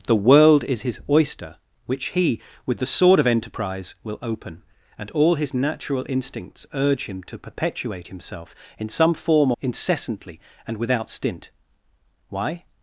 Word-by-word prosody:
The 115 - +5
world 145 +8 +8
is 125 -5 -3
his 125 -4 -4
oyster 150 +1 +1 0.3
which 130 +1 -3
he, 175 -11 +1 0.3
with 125 - -2
the 130 - -2
sword 180 +7 +5
of 145 - +3
enterprise, 105 -5 -2
will 105 -1 -8
open, 110 -8 -7 0.4
and 105 - -10
all 160 +2 +4
his 150 -2 -3
natural 135 0 -2
instincts 130 0 -6
urge 140 -1 0
him 95 -2 -8
to - - -13
perpetuate 90 -2 -5
himself 85 -2 -11 0.2
in 110 - -5
some 160 +9 +4
form 155 -4 +2
incessantly 120 - -2 0.3
and 115 -1 -6
without 115 0 -1
stint. - - -5 0.8
Why? 150 - -5
130 Hz, 150 wpm, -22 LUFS, 110-150 Hz, 0.8 s, world